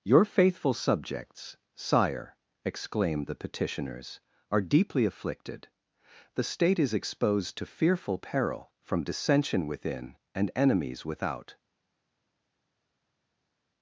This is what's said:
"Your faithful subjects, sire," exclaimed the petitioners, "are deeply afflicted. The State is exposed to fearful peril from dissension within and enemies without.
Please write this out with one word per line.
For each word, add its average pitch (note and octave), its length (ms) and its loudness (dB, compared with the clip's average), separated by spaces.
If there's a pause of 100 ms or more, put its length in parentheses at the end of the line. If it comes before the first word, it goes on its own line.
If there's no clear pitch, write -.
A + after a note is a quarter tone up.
"Your C#3 220 6
faithful F3+ 480 2
subjects, - 840 -4 (180)
sire," D2+ 600 0 (300)
exclaimed E2+ 640 -2
the C#2+ 80 -6
petitioners, - 840 -6 (300)
"are G#2+ 120 0
deeply C3 440 2
afflicted. - 640 -6 (680)
The B2+ 100 -2
State F#3 360 2
is B2+ 140 2
exposed G#2 640 0
to F2+ 100 -6
fearful D#3+ 500 0
peril F2 560 -4 (100)
from F2 220 -2
dissension F#2+ 640 0
within C2+ 480 -6 (180)
and G2+ 220 -2
enemies F#2 500 0
without. D#2 520 -6 (2250)